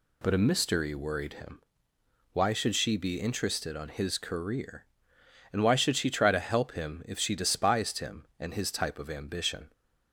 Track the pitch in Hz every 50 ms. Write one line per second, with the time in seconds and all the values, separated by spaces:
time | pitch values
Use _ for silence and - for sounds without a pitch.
0 | _ _ _ _ - 90 92 92 101 135 185 - - - - 82 78 76 73 71
1 | 71 76 76 73 73 71 - - - - - - _ _ _ _ _ _ _ _
2 | _ _ _ _ _ _ _ 87 92 104 110 - - 120 101 - - 117 110 95
3 | 95 92 87 78 90 113 123 - - 98 - - - 80 78 76 80 78 - -
4 | 98 92 - - - - 92 85 85 98 117 135 - - - - _ _ _ _
5 | _ _ _ _ _ - - - - - - 101 107 113 127 131 - 151 139 -
6 | - 131 - - 110 104 92 90 - - 113 117 - - - 87 80 76 80 87
7 | - - 101 - - - 107 82 90 - - - - 98 117 113 101 - - -
8 | 87 - - - - _ _ _ - 90 85 104 92 - - - 85 76 - -
9 | 73 76 78 71 73 71 - 87 85 - - - - - _ _ _ _ _ _
10 | _ _